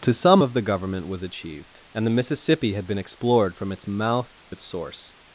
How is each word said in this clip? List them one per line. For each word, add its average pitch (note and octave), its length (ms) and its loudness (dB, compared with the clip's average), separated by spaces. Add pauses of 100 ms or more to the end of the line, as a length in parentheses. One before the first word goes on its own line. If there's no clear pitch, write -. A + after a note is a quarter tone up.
To - 140 2
sum F3+ 280 8
of C3 140 2
the B2 80 0
government F#2+ 460 -4
was F#2 160 -6
achieved, - 580 -12 (100)
and A2+ 140 -2
the A2+ 40 2
Mississippi B2+ 640 0
had G2 120 -6
been G2 120 -2
explored G#2 580 2
from G2 160 -6
its - 160 -10
mouth A2+ 600 -4
its - 140 -14
source. - 500 -10 (220)